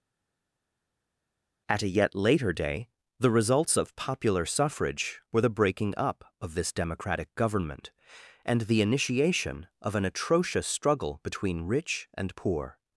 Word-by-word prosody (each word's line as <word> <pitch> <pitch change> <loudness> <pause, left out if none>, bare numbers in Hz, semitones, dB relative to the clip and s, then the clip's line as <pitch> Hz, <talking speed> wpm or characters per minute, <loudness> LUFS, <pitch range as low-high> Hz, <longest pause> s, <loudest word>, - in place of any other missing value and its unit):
At 105 - +1
a 100 - -1
yet 90 - +3
later - - +4
day 75 +12 -4 0.3
the 130 +1 +4
results 130 +8 +4
of - - 0
popular 110 - -1
suffrage 145 - -1
were 115 - +3
the 125 - +4
breaking 105 -1 +1
up - - -3
of 80 - -9
this 85 -2 -1
democratic 85 -4 -4
government, 100 - -2 0.5
and 120 -1 +1
the 110 0 +3
initiation 135 - +2 0.2
of 105 +1 -3
an 100 - +1
atrocious 165 - +1
struggle 140 - 0
between 85 -4 -4
rich 140 - -1
and 95 0 -6
poor. - - -4
110 Hz, 135 wpm, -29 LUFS, 90-130 Hz, 0.5 s, later